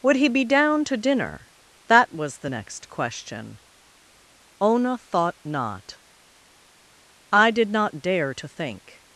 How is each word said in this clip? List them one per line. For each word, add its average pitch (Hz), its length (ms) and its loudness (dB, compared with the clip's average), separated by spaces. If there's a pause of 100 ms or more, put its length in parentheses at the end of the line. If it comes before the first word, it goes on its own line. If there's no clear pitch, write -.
"Would 277 120 4
he 277 140 2
be 262 140 0
down 294 420 2
to 269 120 -4
dinner? 208 540 -2 (340)
that 233 260 6
was 151 280 -8
the 147 100 -8
next - 420 -10
question. 113 680 -8 (1000)
Ona 247 360 2
thought 170 460 -2
not; 120 560 -6 (1300)
I 214 180 6
did 220 200 0
not 208 300 -2
dare 160 340 -2
to - 180 -12
think. - 520 -12 (140)